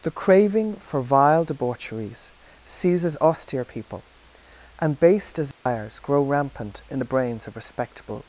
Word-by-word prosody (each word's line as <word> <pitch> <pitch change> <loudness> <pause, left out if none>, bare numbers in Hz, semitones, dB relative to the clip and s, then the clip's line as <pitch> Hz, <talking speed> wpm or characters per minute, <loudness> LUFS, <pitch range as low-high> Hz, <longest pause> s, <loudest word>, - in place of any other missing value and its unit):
The 160 - -3
craving 205 +4 +3
for 145 -8 -5
vile 140 +5 +5
debaucheries 120 -6 -7 0.3
seizes 175 -4 +1
austere 150 -5 +1
people 115 -2 -13 0.7
and 155 -3 -1
base 185 +5 +5
desires 125 -8 -4
grow 140 0 +1
rampant 140 -7 -3
in 135 -3 -6
the 130 - -2
brains 120 -3 -3
of - - -14
respectable. - - -9
140 Hz, 130 wpm, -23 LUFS, 125-165 Hz, 0.7 s, vile